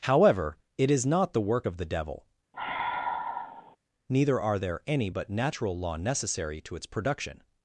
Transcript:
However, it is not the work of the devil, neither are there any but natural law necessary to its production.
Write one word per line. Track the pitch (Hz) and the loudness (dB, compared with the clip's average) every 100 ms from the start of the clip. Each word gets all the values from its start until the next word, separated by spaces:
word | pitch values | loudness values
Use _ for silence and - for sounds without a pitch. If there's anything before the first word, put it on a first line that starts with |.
However, | - 139 202 101 76 - _ - | 6 8 8 6 0 -6 _ 0
it | 135 | 2
is | 143 | 4
not | 127 175 185 | 4 2 2
the | 117 | 0
work | 101 123 | 2 0
of | 107 87 | 0 -4
the | |
devil, | 85 85 76 - _ _ _ - - - - - - - - - - - - _ _ _ - | -4 -2 -4 -8 _ _ _ -10 -8 -4 -4 -2 -4 -4 -4 -8 -10 -16 -20 _ _ _ -2
neither | 131 143 127 | 2 2 2
are | 107 101 | 2 0
there | 95 85 - | 0 -4 -2
any | 147 101 | 0 0
but | 92 - | -2 -4
natural | 101 135 - 107 90 | -2 -2 -2 -4 -2
law | 87 80 | -4 -2
necessary | 98 139 107 - 78 78 | -2 -2 -4 -4 -4 -6
to | - 82 | -10 -12
its | - | -8
production. | - 113 143 - 69 _ _ | -4 -4 -4 -8 -12 _ _